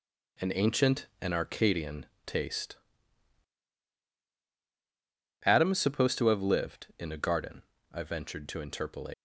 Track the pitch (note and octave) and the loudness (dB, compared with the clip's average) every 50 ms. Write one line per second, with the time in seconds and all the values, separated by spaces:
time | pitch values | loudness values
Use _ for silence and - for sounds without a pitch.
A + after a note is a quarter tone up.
0 | _ _ _ _ _ _ _ - F#2+ F#2 - F#2 G2+ A2+ - - C#3 C3 C3+ - | _ _ _ _ _ _ _ -4 -4 -2 0 2 2 2 4 4 4 4 2 0
1 | - _ _ _ - F2+ F2 E2+ E2 - - - A#2 G#2 F#2 E2+ D2+ D2+ D2+ D2 | -4 _ _ _ -4 -2 -2 -2 -2 -4 0 2 2 2 2 0 -2 -4 -6 -8
2 | D2+ _ _ _ _ - - E2 D2+ C#2+ - - - - - _ _ _ _ _ | -10 _ _ _ _ -4 -4 -4 -2 -2 -6 -8 -8 -10 -14 _ _ _ _ _
3 | _ _ _ _ _ _ _ _ _ _ _ _ _ _ _ _ _ _ _ _ | _ _ _ _ _ _ _ _ _ _ _ _ _ _ _ _ _ _ _ _
4 | _ _ _ _ _ _ _ _ _ _ _ _ _ _ _ _ _ _ _ _ | _ _ _ _ _ _ _ _ _ _ _ _ _ _ _ _ _ _ _ _
5 | _ _ _ _ _ _ _ _ - G2+ G#2 B2+ D#3+ F#3 F#3+ - - D3 C3+ - | _ _ _ _ _ _ _ _ 4 4 6 6 6 4 2 0 0 0 2 2
6 | B2+ B2 - - A#2+ A2+ G#2+ G2+ F#2+ G2 F#2+ D#2 - - - _ - - - - | 2 2 2 2 4 4 4 4 2 2 2 2 0 -4 -8 _ -20 -20 -12 -8
7 | E2+ D#2+ D#2 D2+ - F2 E2+ D#2+ D#2 - - - _ _ _ _ _ _ - E2+ | -6 -6 -4 -4 0 0 0 0 -2 -6 -12 -16 _ _ _ _ _ _ -10 -8
8 | D#2+ - F2 D#2+ D2 - - D#2 D2 C#2+ - D#2+ D2 C#2+ - - D#2+ D#2 - C#2+ | -6 -6 -6 -6 -6 -8 -10 -10 -10 -8 -8 -8 -8 -8 -6 -6 -8 -6 -6 -10
9 | C#2+ D2 D2 _ | -10 -10 -10 _